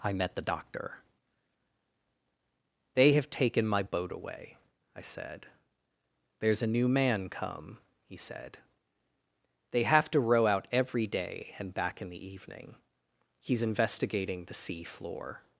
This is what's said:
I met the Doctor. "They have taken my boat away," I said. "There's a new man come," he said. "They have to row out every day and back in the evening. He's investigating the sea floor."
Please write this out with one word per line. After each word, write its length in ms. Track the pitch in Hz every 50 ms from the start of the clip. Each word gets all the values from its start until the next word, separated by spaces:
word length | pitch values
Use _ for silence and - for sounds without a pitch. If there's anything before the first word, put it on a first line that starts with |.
| -
I 100 | 104 98
met 220 | 92 92 95 -
the 60 | -
Doctor. 640 | 80 - 85 - - _ - - - - - - _ _ _ _ _ _ _ _ _ _ _ _ _ _ _ _ _ _ _ _ _ _ _ _ _ _ _ _ _ _ _ _ _ _ _ _ _ _ _
"They 180 | 127 131 147
have 180 | 143 151 131 -
taken 380 | - - 139 117 - 120 110
my 160 | 110 104 101
boat 300 | 98 - - 87 92 90
away," 460 | 90 87 90 92 - - - - - _ _ _ _ _ _ _ _
I 80 | 98
said. 460 | - - - - - - 80 - - - - _ _ _ _ _ _ _ _ _ _ _ _ _ _ _ _ _
"There's 220 | 110 110 110 104
a 40 | 117
new 220 | 110 110 120 123 127
man 400 | 127 135 135 131 113 101 95 90
come," 520 | - - 101 92 87 82 78 95 110 - _ _ _ _ _
he 120 | _ 95
said. 420 | - - - - - 64 67 - - _ _ _ _ _ _ _ _ _ _ _ _ _ _ _ _ _ _ _ _ _ _
"They 140 | - 120 117
have 260 | 104 156 156 147 -
to 100 | - 147
row 260 | 120 113 120 117 113
out 220 | 107 101 98 - -
every 360 | - 127 127 - - 123 110
day 480 | 104 101 95 90 90 92 90 - - - -
and 140 | 101 92
back 300 | 95 95 90 87 - -
in 80 | 104 90
the 140 | 90 92 92
evening. 520 | 95 98 95 - - 104 - - - 135 - _ _ _ _ _ _ _ _ _ _ _ _
He's 220 | - - 127 110
investigating 840 | 117 110 107 - 113 107 - - 131 101 - 101 95 92 92 90 85
the 100 | - -
sea 300 | - - - 90 82 82
floor." 600 | - - - - 87 90 - - 67 - - _ _ _